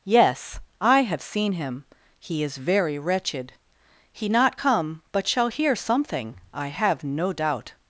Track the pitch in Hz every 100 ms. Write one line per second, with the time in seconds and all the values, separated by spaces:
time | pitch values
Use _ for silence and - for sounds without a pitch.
0 | 190 233 160 131 - - - _ 208 269
1 | 233 156 - 208 208 180 139 127 - -
2 | _ _ - 160 147 139 135 196 165 147
3 | 151 185 - 139 127 - _ _ _ _
4 | _ - 208 226 262 - 277 208 156 160
5 | _ 196 190 - 240 - 311 226 - 247
6 | 285 147 110 131 - - 143 143 208 151
7 | 143 143 185 160 156 123 - -